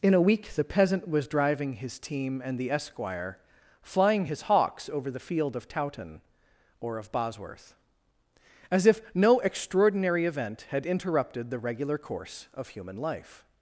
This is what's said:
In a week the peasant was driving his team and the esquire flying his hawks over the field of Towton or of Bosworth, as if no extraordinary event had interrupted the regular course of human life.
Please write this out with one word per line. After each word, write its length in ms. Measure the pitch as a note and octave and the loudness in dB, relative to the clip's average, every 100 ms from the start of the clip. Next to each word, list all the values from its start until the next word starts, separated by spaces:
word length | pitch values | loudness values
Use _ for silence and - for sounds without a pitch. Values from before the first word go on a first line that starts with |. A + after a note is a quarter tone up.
In 140 | G3 | 6
a 60 | F#3 | 6
week 280 | F3 G#3+ - | 6 4 0
the 100 | - | -4
peasant 440 | D3 G3+ F#3+ F#3 F3 | 0 2 2 2 0
was 200 | D3+ C3+ | -2 0
driving 460 | D3 C#3+ C#3+ C#3+ | 0 2 0 -4
his 260 | A2 B2 - | -6 -10 -10
team 420 | - C#3+ C3 C3 | -8 -6 -4 -4
and 160 | C3 B2+ | -6 -4
the 120 | B2+ | -2
esquire 680 | D3 - - A2 F2+ F2+ - _ _ _ _ | -2 -4 -8 -6 -4 -8 -10 _ _ _ _
flying 440 | - F#3 G3 G#3+ | -4 2 4 2
his 180 | D#3 D3+ | -2 -6
hawks 460 | - G3+ - - - | 2 4 4 -2 -8
over 220 | D3 C3+ | -6 -6
the 100 | B2+ | -10
field 360 | - E3 D3 B2 | -4 -2 -2 -4
of 100 | - | -8
Towton 540 | D#3+ C#3+ B2+ E2+ D#2 _ _ _ _ _ _ | -6 -6 -6 -14 -14 _ _ _ _ _ _
or 180 | A#2 A2 | -8 -8
of 120 | G#2 | -6
Bosworth, 640 | B2 A#2 G#2+ F2+ - - _ _ _ _ _ _ _ _ _ - | -4 -4 -6 -14 -16 -20 _ _ _ _ _ _ _ _ _ -2
as 160 | F#3+ G3 | 6 6
if 160 | G#3+ - | 4 -2
no 280 | F3 G#3 B3 | 2 6 6
extraordinary 840 | F#3+ - - F#3 G#3 G3 F#3 F3 | 4 -4 -2 4 4 4 0 2
event 420 | E3+ C#3+ A2 A2+ - | 0 -2 -6 -8 -4
had 160 | C#3 C#3+ | -4 -2
interrupted 640 | F3+ F3+ D#3+ B2 B2+ A#2 | -2 0 0 0 -6 -6
the 80 | B2 | -6
regular 400 | A#2+ A#2 C#3 D3 | -4 -4 -4 -4
course 500 | - F#2+ F#2 - - | -4 -8 -8 -16 -16
of 160 | - B2+ | -12 -12
human 260 | G#2+ F2+ G2 | -10 -10 -8
life. 480 | D#3 G#2 - - _ _ | -6 -6 -10 -20 _ _